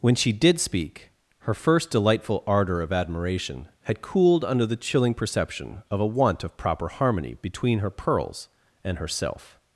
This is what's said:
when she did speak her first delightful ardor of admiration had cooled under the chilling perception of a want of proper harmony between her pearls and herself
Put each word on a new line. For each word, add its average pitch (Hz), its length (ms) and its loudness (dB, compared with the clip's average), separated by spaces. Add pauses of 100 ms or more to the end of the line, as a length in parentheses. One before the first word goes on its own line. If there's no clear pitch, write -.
when 120 140 4
she 120 160 0
did 160 280 4
speak - 520 -6 (300)
her 113 120 -4
first 160 380 0
delightful 107 560 2
ardor 92 340 2
of 82 100 -4
admiration 85 760 -2 (160)
had - 180 -4
cooled 175 420 4
under 120 220 0
the 113 100 -2
chilling 123 380 2
perception 90 800 -4
of 101 80 0
a 104 80 2
want 113 360 2
of - 140 -10
proper 82 300 -2
harmony 85 480 -2
between 113 440 -2
her 98 120 -2
pearls - 580 -4 (340)
and 90 140 -4
herself - 640 -6 (140)